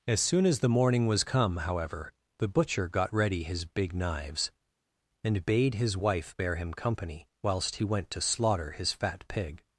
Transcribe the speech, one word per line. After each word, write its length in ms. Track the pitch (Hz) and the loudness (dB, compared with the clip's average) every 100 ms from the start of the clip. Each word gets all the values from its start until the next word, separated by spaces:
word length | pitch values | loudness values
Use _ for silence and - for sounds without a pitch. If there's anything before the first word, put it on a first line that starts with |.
| - | 0
As 120 | 110 | 0
soon 280 | - 175 185 | 2 4 4
as 120 | 135 | 4
the 100 | 123 | 4
morning 360 | 120 127 123 | 6 4 4
was 180 | 113 107 | 4 2
come, 340 | - 131 107 87 | 2 2 2 0
however, 540 | 90 90 82 85 - _ _ _ | -2 -2 -4 -8 -10 _ _ _
the 80 | 107 | 0
butcher 400 | 151 170 - 87 | 2 2 0 0
got 260 | 95 92 | 0 0
ready 300 | 107 107 90 | 2 2 0
his 220 | 82 87 | -2 -6
big 280 | 82 - 95 | -4 -2 -2
knives, 580 | 90 90 78 71 78 - _ _ _ _ _ _ _ | 0 -2 -2 -6 -6 -6 _ _ _ _ _ _ _
and 220 | 113 104 | 0 0
bade 300 | 87 110 135 | 2 2 2
his 240 | 107 120 92 | 0 -2 0
wife 400 | 104 90 - - | 0 0 -6 -4
bear 200 | 90 85 | -4 -2
him 180 | 85 | -4
company 560 | 85 120 110 85 78 - _ | -4 -4 -2 -6 -10 -16 _
whilst 340 | 104 92 - - | -2 0 -2 -2
he 80 | |
went 240 | 104 104 87 | -2 -2 -4
to 140 | 92 | -6
slaughter 480 | - - 113 95 85 | -4 0 2 0 -4
his 200 | - 90 | -6 -6
fat 360 | - 98 95 - | -4 -6 -6 -8
pig. 360 | - 85 80 _ | -6 -6 -10 _